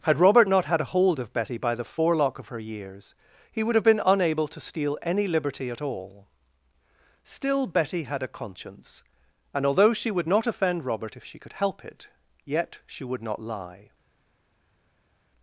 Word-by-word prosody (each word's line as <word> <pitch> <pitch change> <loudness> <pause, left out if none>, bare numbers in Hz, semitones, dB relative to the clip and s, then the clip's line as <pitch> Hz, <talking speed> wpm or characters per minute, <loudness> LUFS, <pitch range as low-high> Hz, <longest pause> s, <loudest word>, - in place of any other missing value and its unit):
Had 155 -2 +3
Robert 200 +4 +8
not 190 -1 +4
had 165 0 +1
a 155 - -4
hold 185 -4 +3
of 120 -4 -7
Betty 115 +1 -3
by 120 0 -1
the 120 - -5
forelock 160 0 +1
of - - -13
her 120 - -8
years, 100 -3 -11 0.4
he 220 - -2
would 230 +1 0
have 225 - +5
been 220 -2 +6
unable 170 -5 +3
to - - -13
steal 145 -2 -3
any 195 +4 0
liberty 145 -6 -2
at 120 +3 -8
all. 100 -8 -7 1.0
Still 275 -1 -1
Betty 165 0 0
had 140 -2 -5
a 130 - -4
conscience, 95 -4 -12 0.5
and 140 -1 -1
although 195 +11 +6
she 225 0 -2
would 175 -4 -2
not 210 +6 +3
offend 180 - -1
Robert 110 -3 -4
if - - -17
she - - -15
could - - -17
help 200 -1 -2
it, - - -16 0.4
yet - - -3
she - - -11
would 125 -2 -6
not 110 0 -5
lie. 100 -3 -10
155 Hz, 185 wpm, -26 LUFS, 120-190 Hz, 1.0 s, Robert